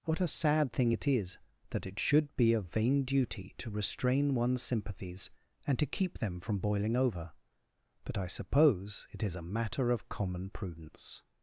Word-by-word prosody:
What 160 Hz, +2 st, -1 dB
a 180 Hz, -, +2 dB
sad 150 Hz, -3 st, +5 dB
thing 125 Hz, -5 st, +2 dB
it 115 Hz, +5 st, -1 dB
is, 110 Hz, -10 st, 0 dB, 0.3 s
that -, -, -4 dB
it 95 Hz, +2 st, -8 dB
should 150 Hz, 0 st, +3 dB
be 115 Hz, -2 st, +5 dB
a 115 Hz, -, +1 dB
vain 110 Hz, +10 st, +1 dB
duty 125 Hz, -7 st, -2 dB
to 115 Hz, -, -6 dB
restrain 130 Hz, +7 st, +2 dB
one's 125 Hz, +1 st, +3 dB
sympathies, 100 Hz, -5 st, -1 dB, 0.4 s
and 140 Hz, -3 st, 0 dB
to 150 Hz, -, +3 dB
keep 185 Hz, +6 st, -3 dB
them 90 Hz, -5 st, -3 dB
from 100 Hz, +3 st, -3 dB
boiling 105 Hz, +3 st, 0 dB
over; 90 Hz, -, -1 dB, 0.7 s
but -, -, -5 dB
I 95 Hz, -2 st, -2 dB
suppose 105 Hz, -, +2 dB
it -, -, -9 dB
is 100 Hz, -5 st, -1 dB
a 85 Hz, -, -7 dB
matter 115 Hz, +7 st, -2 dB
of 120 Hz, -3 st, -1 dB
common 95 Hz, -1 st, -4 dB
prudence. 80 Hz, -7 st, -7 dB
115 Hz, 180 wpm, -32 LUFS, 95-135 Hz, 0.7 s, sad